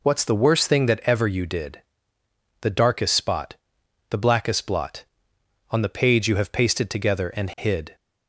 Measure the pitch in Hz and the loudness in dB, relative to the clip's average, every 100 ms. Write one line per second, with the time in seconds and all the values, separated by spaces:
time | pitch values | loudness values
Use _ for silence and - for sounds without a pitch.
0 | 147 143 - 107 135 160 - 143 127 110 | 0 0 0 2 4 4 2 2 2 2
1 | - 117 110 92 87 87 73 - _ _ | 2 2 0 -2 -4 -4 -6 -12 _ _
2 | _ _ _ _ _ _ 110 95 120 120 | _ _ _ _ _ _ -4 2 2 2
3 | 101 - - 85 69 - _ _ _ _ | -2 -2 -2 -4 -6 -18 _ _ _ _
4 | _ 107 117 117 - 107 - 90 71 - | _ 0 2 2 0 -4 -2 -4 -4 -12
5 | - _ _ _ _ _ _ 113 104 - | -20 _ _ _ _ _ _ -2 -2 0
6 | 127 117 104 101 104 - 120 - 107 104 | 2 4 2 0 0 0 0 0 -4 -2
7 | 104 98 87 - 98 - 110 92 78 - | -2 -2 -4 -4 -8 -4 -4 -4 -6 -20
8 | _ _ | _ _